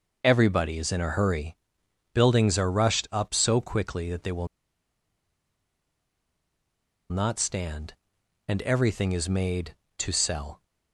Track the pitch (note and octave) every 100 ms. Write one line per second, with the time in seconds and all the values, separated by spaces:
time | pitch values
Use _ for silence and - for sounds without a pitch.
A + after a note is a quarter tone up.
0 | _ _ B2+ A#2+ A2+ F2+ E2 D#2+ E2 F2+
1 | E2+ F2 G2+ E2 D#2+ - _ _ _ _
2 | _ A#2 B2 A#2 G#2+ F#2 F#2 F#2+ A2+ -
3 | - G#2+ G#2+ - - A#2 - A2 F#2+ F2+
4 | E2+ F2 F#2+ F2 F2 _ _ _ _ _
5 | _ _ _ _ _ _ _ _ _ _
6 | _ _ _ _ _ _ _ _ _ _
7 | _ F2+ G#2+ A2+ - G2 F2 D2+ D2+ -
8 | _ _ _ _ - G2 - B2+ A#2+ -
9 | F#2+ F2+ E2+ F#2+ F#2 F2+ F2 - _ -
10 | - - - D#2 D2 - _ _ _